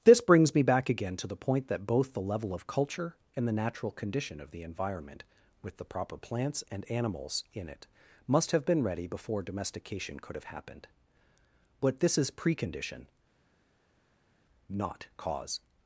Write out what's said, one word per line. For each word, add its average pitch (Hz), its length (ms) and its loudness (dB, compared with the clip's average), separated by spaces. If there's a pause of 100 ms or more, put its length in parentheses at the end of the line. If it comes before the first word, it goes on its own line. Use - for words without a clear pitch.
This 233 160 12
brings 160 360 8
me 147 80 6
back 127 260 4
again 101 280 -2
to - 100 -8
the 98 80 -6
point 131 320 -2
that 92 180 -4
both 127 280 2
the 107 80 -4
level 101 340 -2
of 87 100 -10
culture 170 520 -4 (180)
and 120 120 -2
the 113 60 0
natural 110 380 -4
condition 95 500 -8
of 71 80 -16
the 82 140 -12
environment 82 600 -8 (380)
with - 160 -12
the - 80 -12
proper 85 320 -8
plants 127 540 -4
and 98 180 -10
animals 107 540 -4 (100)
in 90 160 -10
it - 160 -16 (400)
must 151 240 2
have 156 160 2
been 165 160 2
ready 87 240 -2
before 101 380 -6
domestication 90 760 -8
could - 160 -14
have 76 100 -10
happened. - 420 -16 (960)
But 131 180 0
this - 180 2
is 139 140 0
precondition, 69 760 -4 (1600)
not 98 380 -6 (100)
cause. 69 440 -6 (260)